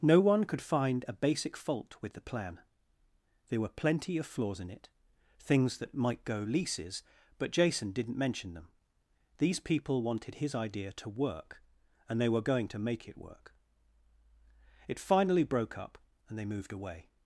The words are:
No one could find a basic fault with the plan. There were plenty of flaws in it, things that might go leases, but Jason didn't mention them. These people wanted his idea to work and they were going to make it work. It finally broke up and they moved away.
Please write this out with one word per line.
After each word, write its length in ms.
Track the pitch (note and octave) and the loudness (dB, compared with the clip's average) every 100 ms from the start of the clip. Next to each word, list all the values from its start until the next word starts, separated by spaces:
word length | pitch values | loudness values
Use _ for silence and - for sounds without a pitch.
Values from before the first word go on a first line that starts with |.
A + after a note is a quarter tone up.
No 160 | D3+ E3+ | 10 8
one 260 | G3 G#3+ | 8 4
could 180 | G#3 C#3 | 2 -4
find 420 | - D3+ C3+ B2+ - | 0 2 2 0 -2
a 60 | |
basic 420 | G#2+ C#3 D3 - | 0 0 2 -4
fault 420 | - - B2 - - | -6 -4 -4 -4 -10
with 120 | G#2 | -10
the 80 | - | -10
plan. 380 | - A#2+ F#2 F2 _ _ _ _ _ _ _ _ _ | -8 -6 -6 -10 _ _ _ _ _ _ _ _ _
There 120 | A2+ | -2
were 220 | G#2+ - | -2 0
plenty 340 | D#3 D#3+ - E3 | 0 0 -2 -4
of 80 | |
flaws 340 | D3 - G#2+ F#2 | -4 -4 -4 -4
in 120 | F2+ | -10
it, 180 | G2 - _ _ _ _ _ | -12 -20 _ _ _ _ _
things 400 | - C#3 B2+ - | 2 4 4 0
that 160 | A#2 | -8
might 300 | C#3 A#2+ A#2 | 0 0 0
go 160 | - G#2+ | -4 -4
leases, 640 | G#2 D3+ D3 - E2+ - _ _ _ _ | 0 -2 -2 -6 -8 -12 _ _ _ _
but 140 | C3+ | -2
Jason 400 | - F3 D#3+ G#2 | 4 4 2 -4
didn't 260 | F#2+ A2+ C3 | -4 -4 -2
mention 380 | C3+ A2 F#2 | -2 -2 -8
them. 140 | E2+ D#2+ _ _ _ _ _ _ _ | -12 -16 _ _ _ _ _ _ _
These 220 | D#3+ F3+ | 0 0
people 420 | - D#3 D3 C3 | 0 -2 2 0
wanted 340 | A#2 A2+ - | 0 -2 -6
his 200 | - D3 | -6 -4
idea 360 | B2 A2 G2+ G2 | -2 -4 -4 -8
to 160 | - A2+ | -8 -10
work 520 | G#2 C#3 D#2 - - _ _ _ _ - | -2 -2 -2 -12 -20 _ _ _ _ -4
and 100 | A#2 | 0
they 100 | A#2+ | 2
were 120 | A2+ | 2
going 260 | B2 B2+ G2+ | 2 0 0
to 100 | G#2 | -4
make 280 | A2+ A2+ - | -4 -4 -8
it 100 | - | -14
work. 380 | E2+ - - _ _ _ _ _ _ _ _ - - - - - - | -16 -16 -20 _ _ _ _ _ _ _ _ -20 -20 -20 -20 -18 -8
It 120 | C3 | -8
finally 440 | - F#3+ F#3+ F3+ | 2 4 6 4
broke 340 | D3+ B2+ A2 - | 4 2 0 -6
up 220 | G2 - _ _ _ | -12 -14 _ _ _
and 100 | G#2+ | -8
they 80 | |
moved 280 | G#2 G#2 F#2+ | -4 -6 -6
away. 380 | G2 G2 E2 - _ | -8 -8 -10 -18 _